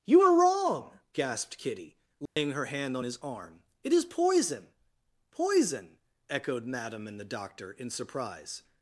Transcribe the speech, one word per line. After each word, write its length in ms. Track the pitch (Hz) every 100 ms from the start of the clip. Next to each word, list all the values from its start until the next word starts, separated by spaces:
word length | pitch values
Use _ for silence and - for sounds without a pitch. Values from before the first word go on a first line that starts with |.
'You 180 | - 330
are 200 | 381 339
wrong!' 580 | 359 392 370 156 - - _
gasped 460 | - 135 113 - -
Kitty, 400 | 139 98 80 _ _ _
laying 320 | 147 156 147
her 140 | 139 123
hand 300 | 143 139 127
on 80 |
his 140 | 120 123
arm, 480 | 143 113 80 82 _ _
'it 100 | 269
is 120 | 339
poison!' 640 | - - 349 370 190 120 87 _ _ _ _ _ _
'Poison!' 680 | - 370 392 208 127 87 82 _ _ _
echoed 360 | 139 143 127 117
Madame 420 | 127 113 110 107
and 100 | 104
the 60 |
Doctor 480 | 98 113 98 - 95
in 180 | 101 123
surprise. 720 | - - 139 113 82 76 - _ _